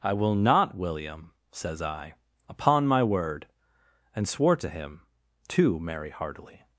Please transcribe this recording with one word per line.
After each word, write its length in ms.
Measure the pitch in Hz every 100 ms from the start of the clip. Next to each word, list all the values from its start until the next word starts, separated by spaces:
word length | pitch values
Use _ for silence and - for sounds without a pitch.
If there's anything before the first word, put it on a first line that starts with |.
"I 100 | 101
will 220 | 101 104
not, 400 | 104 110 160 196
William," 580 | 98 87 78 76 80 82 _ _
says 300 | - 85 80
I, 340 | 80 76 71 - _ _ -
"upon 380 | - 143 147 143
my 160 | 131
word;" 440 | 117 98 80 73 - _ _ _ _ _ _
and 120 | - 101
swore 280 | - 151 175
to 120 | 76
him, 320 | 80 73 76 _ _ _ _ -
too, 320 | - 160 82
merry 300 | 82 80 76
heartily. 540 | - 78 - - 101 _